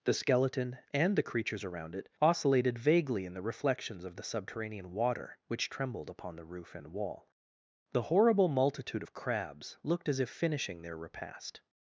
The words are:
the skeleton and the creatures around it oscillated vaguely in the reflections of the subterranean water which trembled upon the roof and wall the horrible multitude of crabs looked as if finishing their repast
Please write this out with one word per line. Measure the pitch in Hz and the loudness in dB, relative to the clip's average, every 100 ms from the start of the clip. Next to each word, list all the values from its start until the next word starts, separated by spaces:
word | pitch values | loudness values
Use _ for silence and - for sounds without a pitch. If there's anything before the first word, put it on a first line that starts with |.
the | - | 2
skeleton | 117 - 127 131 - 127 127 _ | 2 4 4 4 0 -2 -6 _
and | 143 175 | 0 2
the | 185 | 2
creatures | - - 110 104 | 2 -2 -2 -4
around | 95 87 82 | -6 -6 -6
it | 92 - _ | -8 -10 _
oscillated | 156 175 139 135 123 117 | 4 4 4 6 4 2
vaguely | 131 170 143 107 | 4 4 4 -2
in | 92 | -2
the | 92 | -4
reflections | 98 - 139 127 - 95 | -6 0 0 0 -4 -8
of | 90 | -8
the | 90 | -8
subterranean | - 110 98 113 110 107 90 | -6 -6 -6 -8 -6 -8 -6
water | 92 123 - - - _ | 0 0 0 -8 -14 _
which | 120 - | -4 -4
trembled | - 135 104 76 | -4 -4 -4 -8
upon | 90 92 | -10 -10
the | 82 | -10
roof | 82 87 85 | -10 -10 -10
and | 85 76 | -12 -10
wall | 92 98 - _ _ _ _ _ _ _ | -6 -6 -6 _ _ _ _ _ _ _
the | 127 | -2
horrible | 113 180 233 202 180 | 4 6 6 6 6
multitude | 135 139 - - 107 | 6 4 2 -6 -6
of | 85 | -6
crabs | - 127 110 85 73 - - | -8 -2 -2 -4 -10 -14 -8
looked | 143 170 - | -2 0 0
as | 135 | 0
if | 127 | -2
finishing | - 165 147 - 87 | 0 0 0 -4 -6
their | 85 82 | -8 -8
repast | 82 - 87 - - - _ _ | -8 -8 -10 -10 -14 -16 _ _